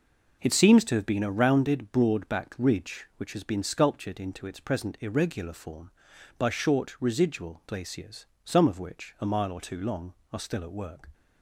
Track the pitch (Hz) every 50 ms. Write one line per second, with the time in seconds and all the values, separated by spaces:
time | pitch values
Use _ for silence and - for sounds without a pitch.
0 | _ _ _ _ _ _ _ _ - 131 - - - 202 233 226 - - 123 110
1 | 101 - 104 101 104 101 98 104 123 127 135 139 131 139 143 127 113 101 - 127
2 | 120 113 107 104 98 _ 107 95 - - - - 120 135 113 90 - - - -
3 | - _ _ _ 101 - - 107 - - 107 101 95 - - - 151 143 - -
4 | - 101 90 - 95 92 92 - - 95 92 - _ - 139 120 - 101 87 _
5 | - 107 101 139 170 170 - - 90 82 82 - - - 80 78 85 - _ _
6 | _ _ - - - - _ _ 127 120 - - - 156 143 131 - - - _
7 | 127 123 110 131 180 165 - - 92 82 82 - _ - 107 95 90 - - -
8 | - 104 107 - - _ _ _ _ - - 170 175 123 87 92 90 82 - -
9 | - - _ _ - 104 104 107 101 95 90 90 - - 95 90 92 117 107 85
10 | 85 90 - _ _ _ - 104 - - - 101 85 82 95 104 98 85 85 -
11 | - - - _ _ _ _ _